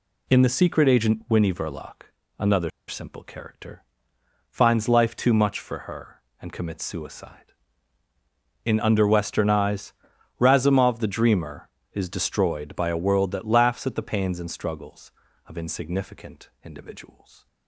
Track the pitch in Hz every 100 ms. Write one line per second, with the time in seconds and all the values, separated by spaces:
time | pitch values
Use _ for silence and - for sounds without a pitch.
0 | _ _ _ 131 127 - 175 - 143 127
1 | 110 110 - 110 101 87 80 67 - -
2 | - _ _ - 101 98 82 _ - -
3 | 80 - - - - _ 87 87 _ _
4 | _ _ _ _ _ - 120 113 107 117
5 | 117 - 123 110 104 - - 80 - 76
6 | - - _ _ 92 - 85 76 - 87
7 | 76 - - - _ _ _ _ _ _
8 | _ _ _ _ _ _ 120 110 110 107
9 | 104 104 104 - 104 104 101 104 - _
10 | _ _ _ _ 123 135 135 135 123 113
11 | 107 107 117 101 76 73 - _ _ 101
12 | 87 - - - 92 76 76 - 85 85
13 | 92 98 95 92 107 117 120 - 131 -
14 | - 101 95 87 87 - 90 78 73 -
15 | - _ _ _ - 80 82 - 80 90
16 | 101 - 82 71 - _ 82 73 - -
17 | - _ _ - _ _